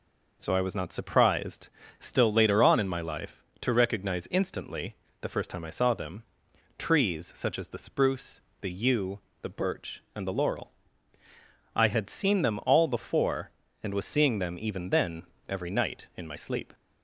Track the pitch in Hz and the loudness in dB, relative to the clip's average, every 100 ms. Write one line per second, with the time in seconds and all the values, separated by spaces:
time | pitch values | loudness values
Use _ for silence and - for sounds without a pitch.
0 | _ _ _ _ - 95 92 90 92 - | _ _ _ _ 0 0 0 -2 -4 -6
1 | - 131 110 85 101 - - _ - - | 0 4 4 4 -4 -10 -18 _ -20 -14
2 | - - 113 107 107 101 143 147 98 87 | 0 4 6 6 6 6 6 6 0 -2
3 | 82 76 85 - _ _ - 120 120 101 | -4 -6 -8 -14 _ _ 0 4 4 2
4 | 98 90 - 180 196 - - 80 87 - | -2 -4 -2 -2 -2 -4 -6 -6 -8 -10
5 | _ _ - 107 - 90 80 - 123 104 | _ _ -4 -4 -4 -6 -6 0 0 2
6 | 76 98 - _ _ _ _ - - 160 | -4 -8 -14 _ _ _ _ -12 0 2
7 | 107 80 - - 113 92 90 - - - | 2 -2 -8 -6 -4 -4 -8 -10 -8 2
8 | 135 131 - - _ _ 95 92 123 120 | 2 2 -10 -14 _ _ -8 0 0 2
9 | 92 98 _ _ 98 - 92 85 - - | -2 -6 _ _ -10 -4 -4 -4 -10 -14
10 | _ 107 92 107 143 78 - _ _ _ | _ -6 -2 0 0 -2 -10 _ _ _
11 | _ _ - - - _ _ - 113 110 | _ _ -20 -20 -20 _ _ 2 2 2
12 | 101 - 202 202 131 104 127 147 160 123 | -2 -4 0 2 0 0 2 4 4 -2
13 | - 160 95 71 - _ _ _ 107 98 | 0 0 2 -2 -6 _ _ _ -4 -4
14 | - 147 147 110 90 87 110 95 90 156 | -2 2 2 2 -4 -4 -4 -4 -2 0
15 | 92 82 - _ - 95 87 104 98 - | 0 -6 -12 _ -8 -6 -2 -2 -2 -6
16 | - - 80 76 - 127 - - _ _ | -14 -12 -10 -10 -6 -6 -6 -20 _ _